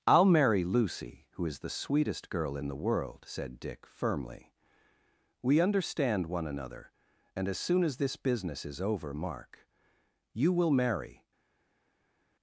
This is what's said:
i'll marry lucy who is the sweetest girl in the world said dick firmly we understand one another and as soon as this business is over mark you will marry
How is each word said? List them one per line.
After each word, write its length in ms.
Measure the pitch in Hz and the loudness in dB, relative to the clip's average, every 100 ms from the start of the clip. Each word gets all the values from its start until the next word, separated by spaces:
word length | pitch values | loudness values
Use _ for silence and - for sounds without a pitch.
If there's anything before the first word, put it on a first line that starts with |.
| - | 6
i'll 180 | 151 | 6
marry 380 | 196 165 131 101 | 8 8 6 4
lucy 640 | 87 117 101 - 62 - _ | 2 2 0 -4 -12 -14 _
who 120 | - | -4
is 140 | 85 71 | -4 -4
the 100 | 82 | -8
sweetest 640 | - - 143 131 - - | -8 -2 0 0 -4 -6
girl 260 | 87 76 71 | -4 -2 -4
in 100 | 71 | -6
the 140 | 69 | -4
world 420 | 95 104 65 57 - | -2 -2 -2 -10 -12
said 320 | - 67 62 | -8 -8 -8
dick 260 | 76 60 - | -10 -12 -18
firmly 680 | - 117 82 60 52 - _ _ _ _ _ _ _ _ _ | -6 -2 -2 -6 -12 -18 _ _ _ _ _ _ _ _ _
we 180 | 123 151 | 2 4
understand 680 | 185 196 - - 135 101 82 | 4 0 -2 -2 0 0 0
one 200 | 87 78 | -2 -2
another 460 | 71 64 58 57 _ _ _ _ - | -4 -8 -12 -16 _ _ _ _ -6
and 140 | 95 | -4
as 80 | 95 | -4
soon 260 | - 180 | 0 0
as 140 | 165 127 | 0 0
this 180 | 139 - | -4 -2
business 480 | 131 120 90 73 | -2 -2 -2 -6
is 160 | 73 69 | -10 -4
over 340 | 98 101 78 | -2 -2 -4
mark 540 | 71 87 64 58 - _ _ _ _ _ _ _ | -4 -6 -6 -12 -20 _ _ _ _ _ _ _
you 200 | 110 156 | -2 0
will 180 | 175 170 | 2 2
marry 540 | 135 123 90 60 60 _ _ _ _ _ _ _ _ _ _ _ _ | 2 2 -2 -6 -16 _ _ _ _ _ _ _ _ _ _ _ _